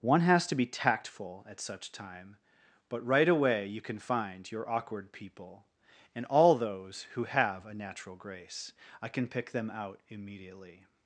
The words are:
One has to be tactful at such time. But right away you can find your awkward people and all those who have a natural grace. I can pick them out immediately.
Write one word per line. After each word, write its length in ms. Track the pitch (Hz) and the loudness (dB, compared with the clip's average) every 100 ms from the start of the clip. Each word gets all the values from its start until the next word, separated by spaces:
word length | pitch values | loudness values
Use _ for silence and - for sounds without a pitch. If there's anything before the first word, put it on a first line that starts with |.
One 200 | 113 151 | 6 6
has 260 | 170 175 - | 8 6 4
to 80 | |
be 100 | 139 | 0
tactful 800 | 120 - 135 110 - - 95 92 107 | 0 2 2 2 -6 -12 -12 -12 -16
at 120 | 98 | -12
such 320 | - 98 - | -10 -10 -12
time. 460 | - 98 90 95 101 _ _ _ _ _ | -12 -12 -14 -16 -20 _ _ _ _ _
But 160 | 117 | -6
right 240 | 120 135 160 | 2 4 6
away 380 | 160 135 110 101 | 6 4 2 0
you 140 | 107 | -6
can 180 | - 107 | -8 -10
find 520 | - 120 101 92 95 | -2 -2 -2 -10 -10
your 180 | 110 117 | -8 -4
awkward 420 | 117 - 107 98 | -4 -4 -10 -10
people 540 | - 98 - 92 98 _ _ _ _ _ | -16 -16 -16 -18 -18 _ _ _ _ _
and 120 | 117 | -12
all 300 | 123 139 170 | 2 6 8
those 520 | 139 110 95 95 95 - | 6 2 -4 -10 -14 -10
who 100 | - | -6
have 420 | 113 135 113 95 | 0 2 2 0
a 80 | 104 | -10
natural 420 | 107 98 92 98 | -10 -10 -10 -14
grace. 580 | 92 104 92 87 - - _ - - | -14 -12 -14 -12 -12 -14 _ -20 -12
I 60 | 113 | -6
can 200 | - 123 | -4 -4
pick 240 | 127 117 | -4 -4
them 200 | 123 110 | -6 -6
out 280 | 107 101 98 _ | -8 -10 -12 _
immediately. 760 | 104 101 98 92 95 92 87 92 _ | -14 -12 -14 -16 -18 -20 -20 _ _